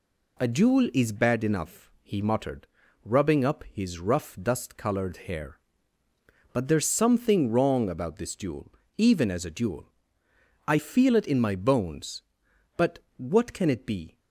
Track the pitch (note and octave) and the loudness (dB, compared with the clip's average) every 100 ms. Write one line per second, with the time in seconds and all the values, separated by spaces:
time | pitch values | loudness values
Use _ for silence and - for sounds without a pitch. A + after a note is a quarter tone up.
0 | _ _ _ _ B2 A#2+ A#3 C4 B3 C3 | _ _ _ _ -2 2 4 4 2 0
1 | A#2 G#2 A#2+ A#2 G#2+ G2+ D#2+ - _ _ | 0 2 2 2 0 -2 -4 -12 _ _
2 | _ G2+ G#2 A2 - D2 - _ _ _ | _ -4 -2 -2 -4 -14 -18 _ _ _
3 | G2 B2+ D3 D3+ B2+ D3+ - - F#2 F2 | -2 0 4 2 2 -2 -10 -8 -8 -6
4 | F2+ C#3+ - - F#2+ C3 - - A2 G2 | -2 -2 -2 -6 -2 -2 -6 -8 -4 -2
5 | F#2+ E2 - E2 C#2 - _ _ _ _ | -4 -8 -8 -8 -10 -16 _ _ _ _
6 | _ _ _ _ _ B2 C3+ D#3+ - - | _ _ _ _ _ -6 0 0 2 2
7 | A3+ A#3+ A#3 G3+ B2 A#2 C#3 C3 G#2 E2 | 2 4 4 2 4 2 2 2 0 -2
8 | E2+ D#2+ E2+ - F#2+ C#2+ - _ _ - | -6 -6 -12 -8 -8 -8 -14 _ _ 2
9 | A3+ G3+ A2+ F2 F2 D#2+ A#2 E2 - _ | 2 4 2 -2 -6 -4 -4 -4 -14 _
10 | _ _ _ _ _ _ - D3+ - - | _ _ _ _ _ _ -2 -2 0 2
11 | C4 A#3 - C3+ A2 F#2+ G#2+ C3+ F2 C#2+ | 4 4 2 0 0 0 2 2 0 -8
12 | - - _ _ _ _ _ - E3+ - | -14 -16 _ _ _ _ _ -2 -2 -2
13 | _ - B2+ G#3 A#3+ - E3+ A#2+ - G2 | _ -14 0 0 0 -2 0 0 -4 -8
14 | D#2+ _ _ | -8 _ _